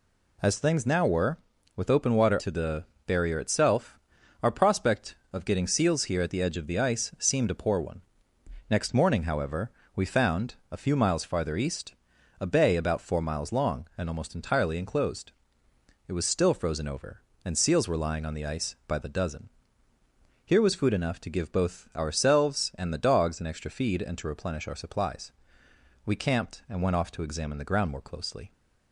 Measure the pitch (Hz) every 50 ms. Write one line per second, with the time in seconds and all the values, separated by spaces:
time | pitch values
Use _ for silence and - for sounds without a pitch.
0 | _ _ _ _ _ _ _ - - 101 - - - 151 165 156 107 120 151 180
1 | 175 117 85 82 90 123 160 - _ _ _ _ _ _ _ - 92 - 131 147
2 | - 123 117 110 110 107 101 - - 98 78 82 82 80 78 78 82 _ _ _
3 | _ - 92 87 87 85 80 78 - - - - 156 131 104 123 - - - _
4 | _ _ _ _ _ _ _ _ - 117 - - 185 202 202 - - 120 107 -
5 | - - - _ _ _ - 95 - - 101 92 90 90 - - 156 175 170 139
6 | - - 95 90 87 85 - 92 90 90 80 87 76 76 87 98 131 131 113 -
7 | - - - _ - - - 135 123 104 - - - 110 104 92 - - - 95
8 | - _ _ _ _ _ _ _ _ - - - - - 107 104 - - - 120
9 | 160 190 147 92 82 87 76 76 71 69 76 80 104 123 _ _ _ _ _ -
10 | 95 - - 131 127 98 80 90 113 127 - - _ _ - - - 139 147 139
11 | 117 95 87 80 - - - 85 80 80 76 90 127 165 - - - - _ _
12 | _ _ _ _ _ _ _ - 98 90 - 156 160 117 90 85 80 85 82 -
13 | - - 92 85 80 78 78 73 76 - 110 127 143 117 73 65 85 - _ -
14 | 90 82 82 82 82 - - 87 - - 139 135 104 80 80 85 98 110 - 147
15 | 131 85 - - - - _ _ _ _ _ _ _ _ _ _ _ _ _ _
16 | _ - 95 87 82 - - - 170 185 147 - - 82 80 78 73 73 69 67
17 | - 50 - - _ _ _ _ _ 92 80 - - 147 170 170 113 92 82 80
18 | 78 78 78 78 78 78 76 76 76 73 78 80 - - - _ _ - 78 73
19 | - 73 71 95 92 - - - - - _ _ _ _ _ _ _ _ _ _
20 | _ _ _ _ _ _ _ _ _ - 165 214 220 196 185 - 143 127 107 92
21 | 85 82 87 - - 87 80 90 80 - - 95 90 87 - - - - _ 78
22 | 80 78 - - - 131 147 147 147 147 139 - - - - - 92 85 80 76
23 | - 131 139 104 85 85 85 - 85 80 80 - - 90 - - 131 117 92 85
24 | - - 87 - - 78 76 - - 92 80 76 - 76 73 - - - - 104
25 | 98 78 62 - - - _ _ _ _ _ _ - _ - _ _ _ _ _
26 | _ - 107 - - 143 131 117 - - - - _ - - 90 90 95 90 87
27 | 85 - - - 82 73 73 80 78 73 73 73 71 - 92 104 101 80 71 67
28 | - - - 78 - - - - - - _ _ _ _ _ _ _ _